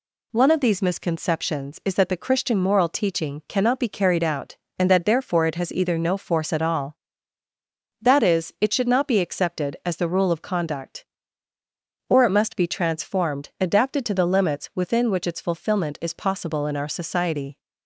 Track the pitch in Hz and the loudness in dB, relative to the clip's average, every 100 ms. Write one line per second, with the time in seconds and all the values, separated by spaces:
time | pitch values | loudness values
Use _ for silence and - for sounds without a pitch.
0 | _ _ _ 220 269 311 247 196 185 175 | _ _ _ 2 4 4 2 2 0 0
1 | 180 165 - 165 - 147 139 - 196 190 | -4 -2 -2 -2 -2 -4 -6 -6 -4 0
2 | 185 180 - 262 - 208 185 202 170 - | 0 -2 0 -2 0 0 2 2 0 -2
3 | 202 - 147 147 - 202 214 254 226 - | -4 -2 -6 -6 -4 0 0 0 -4 0
4 | 190 170 165 143 - - _ - 185 180 | 0 2 0 -2 -8 -18 _ -2 4 4
5 | 175 247 - 170 160 170 175 - 175 165 | 4 0 2 0 2 -2 -4 -2 0 0
6 | 165 196 - 165 156 156 160 160 139 - | 0 -2 -2 -2 0 -2 0 -2 -4 -12
7 | _ _ _ _ _ _ _ _ _ _ | _ _ _ _ _ _ _ _ _ _
8 | 240 285 196 165 - _ 214 - 240 254 | 2 4 4 2 -2 _ -2 0 0 0
9 | 294 214 175 - 175 - 143 143 175 165 | 2 0 0 -2 -4 -2 -6 -4 -6 -2
10 | 170 185 190 165 - 180 170 143 131 - | 0 2 2 0 -2 -4 -2 -6 -8 -18
11 | _ _ _ _ _ _ _ _ _ _ | _ _ _ _ _ _ _ _ _ _
12 | _ 254 233 202 220 - 175 - 170 160 | _ 4 4 2 0 -2 -4 0 -2 -2
13 | - 190 170 143 139 _ 180 196 262 285 | -4 -2 -2 -4 -8 _ 0 2 2 -2
14 | 233 185 175 190 180 143 - - 180 233 | -2 0 2 2 0 -2 -6 -6 -2 0
15 | 240 190 175 - - 165 - 208 156 147 | 0 0 -4 -4 -6 -4 -2 -2 -2 -6
16 | 170 - 196 190 160 147 147 143 147 - | -8 -4 -4 -4 -4 -2 -2 -2 -4 -6
17 | 165 180 175 151 139 - _ _ | -4 -2 -2 -2 -6 -12 _ _